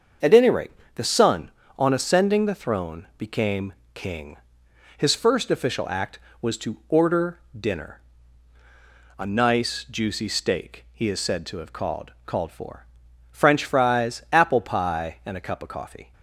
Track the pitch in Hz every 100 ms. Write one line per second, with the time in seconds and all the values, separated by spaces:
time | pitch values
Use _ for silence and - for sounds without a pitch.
0 | _ _ 147 226 254 110 - - - -
1 | - - 202 92 - _ _ - 135 131
2 | - 180 196 208 208 190 - 101 85 82
3 | - _ 107 - 104 98 98 - _ -
4 | 98 82 73 71 _ _ _ _ - -
5 | 147 - 226 254 - 160 131 - - 92
6 | 101 - - - 117 107 117 104 _ 156
7 | 165 170 175 170 _ 110 107 87 76 -
8 | _ - - - _ - - - - -
9 | - - 98 104 120 120 120 - - 113
10 | 110 - 104 - - 87 - - - -
11 | 110 92 - 90 80 87 82 - 92 73
12 | - - - 104 82 - - - - -
13 | - - - - 151 147 - 139 123 120
14 | 120 - - 160 165 123 - 107 90 82
15 | 82 - - 95 - 98 - - - -
16 | - _